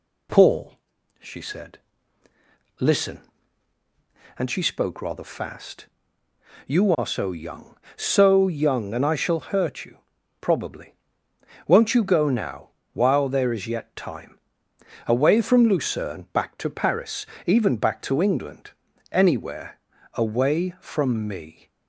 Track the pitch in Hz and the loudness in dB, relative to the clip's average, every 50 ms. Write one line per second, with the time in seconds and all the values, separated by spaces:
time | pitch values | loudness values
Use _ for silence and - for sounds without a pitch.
0 | _ _ _ _ _ _ - 196 190 143 87 78 - - _ _ _ _ _ _ | _ _ _ _ _ _ 6 6 8 8 6 0 -6 -12 _ _ _ _ _ _
1 | _ _ _ _ - - - 87 78 - - 82 80 80 - - _ _ _ _ | _ _ _ _ -20 -16 -16 -14 -12 -12 -12 -12 -14 -16 -18 -20 _ _ _ _
2 | _ _ _ _ _ _ _ _ _ _ _ _ _ _ _ _ 131 139 151 - | _ _ _ _ _ _ _ _ _ _ _ _ _ _ _ _ 0 2 2 0
3 | - - 76 - _ _ _ _ _ _ _ _ _ _ _ _ _ _ _ _ | -2 -8 -12 -14 _ _ _ _ _ _ _ _ _ _ _ _ _ _ _ _
4 | _ _ _ _ _ - - - 131 127 - 190 170 - - - 117 92 87 - | _ _ _ _ _ -20 -8 -6 -6 -4 -4 -4 -4 -4 -2 -2 -4 -4 -4 -6
5 | - 87 82 85 82 - - - 98 82 - - - - - - - _ _ _ | -8 -8 -6 -8 -10 -16 -10 -10 -10 -10 -10 -14 -16 -16 -18 -18 -20 _ _ _
6 | _ _ _ _ _ _ _ _ _ _ - - - - 139 175 208 202 165 131 | _ _ _ _ _ _ _ _ _ _ -20 -20 -8 -2 0 2 4 2 2 0
7 | 110 - - - 104 95 90 82 78 82 73 73 - - - _ _ - - - | -2 -4 -4 -4 -4 -4 -4 -6 -10 -10 -12 -12 -16 -20 -20 _ _ -20 -14 -10
8 | - - - - 202 196 196 190 190 190 165 143 151 147 135 123 107 98 107 120 | -6 -2 4 6 6 6 6 4 4 2 0 0 0 2 2 0 -2 -2 -2 0
9 | 139 147 160 139 - - 170 160 - - - 196 185 143 - - - - - _ | 0 0 0 -2 -2 -2 -2 -4 -4 -4 -2 -2 -2 -2 -4 -10 -18 -18 -20 _
10 | _ _ _ _ _ _ _ _ - - 165 131 98 78 76 - - - _ _ | _ _ _ _ _ _ _ _ 0 0 0 0 -2 -10 -12 -14 -20 -20 _ _
11 | _ _ _ _ _ _ _ _ _ _ - - - - 156 220 226 - - 240 | _ _ _ _ _ _ _ _ _ _ -20 -16 2 4 6 6 6 4 0 0
12 | 202 180 185 156 151 147 131 113 87 71 67 67 - _ _ _ _ _ _ - | 2 2 2 2 2 2 0 -2 -2 -6 -10 -12 -18 _ _ _ _ _ _ 0
13 | 117 131 139 147 139 135 131 135 127 123 120 107 95 110 113 113 - _ _ - | 2 2 4 2 0 0 0 0 0 -2 -2 -4 -6 -6 -6 -6 -8 _ _ -12
14 | - - 82 80 - - - _ _ _ _ _ _ _ _ _ _ _ - - | -12 -10 -12 -12 -14 -18 -20 _ _ _ _ _ _ _ _ _ _ _ -20 -12
15 | - - 120 123 139 165 202 233 214 - 247 247 233 226 202 165 - - - - | -2 -2 0 4 4 4 4 4 2 4 4 4 6 4 2 0 0 -4 -6 -4
16 | 82 76 76 87 90 _ _ 110 - - _ - - - - - - 180 123 87 | -6 -6 -6 -10 -14 _ _ -4 -4 -4 _ -8 -8 -8 -4 -2 -2 -2 -2 -2
17 | 71 - - - - - - - - - 196 240 214 185 123 104 - 113 - _ | -6 -10 -12 -12 -12 -14 -18 -8 -2 2 2 2 2 2 0 2 0 -2 -2 _
18 | - - 139 143 185 208 175 117 80 73 76 - _ - _ _ _ _ _ _ | -4 -2 0 0 2 0 0 -2 -4 -8 -12 -16 _ -20 _ _ _ _ _ _
19 | _ _ - 180 196 185 143 107 78 71 73 76 78 - - _ _ _ _ _ | _ _ 2 4 4 4 2 0 -4 -6 -10 -10 -12 -14 -16 _ _ _ _ _
20 | _ _ - - 113 110 107 120 131 143 151 165 180 185 175 _ - - - - | _ _ -4 -2 -2 0 0 0 0 2 0 0 -2 -4 -6 _ -20 -6 -4 -2
21 | 139 131 120 110 107 104 101 87 78 80 - _ _ _ _ _ _ | 0 0 0 -2 -4 -4 -6 -8 -10 -14 -18 _ _ _ _ _ _